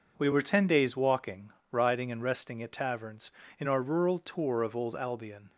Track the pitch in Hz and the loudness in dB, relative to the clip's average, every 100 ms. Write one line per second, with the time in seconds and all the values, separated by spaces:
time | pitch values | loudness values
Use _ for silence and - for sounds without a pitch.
0 | _ - 143 143 139 202 196 156 131 131 | _ -2 2 2 4 2 6 4 4 2
1 | 135 131 - 95 104 _ _ 120 120 123 | 2 2 -2 -12 -16 _ _ 2 2 2
2 | 127 117 123 127 - 117 117 - 131 120 | -4 -4 -2 -2 -6 -10 -10 -6 -4 -4
3 | 110 110 - - - - 143 131 131 165 | -8 -12 -14 -14 -20 -6 0 0 2 2
4 | 175 180 - - 147 117 113 117 120 120 | 2 0 -4 -4 0 2 0 -2 -4 -4
5 | 127 120 110 104 101 | -6 -6 -10 -14 -18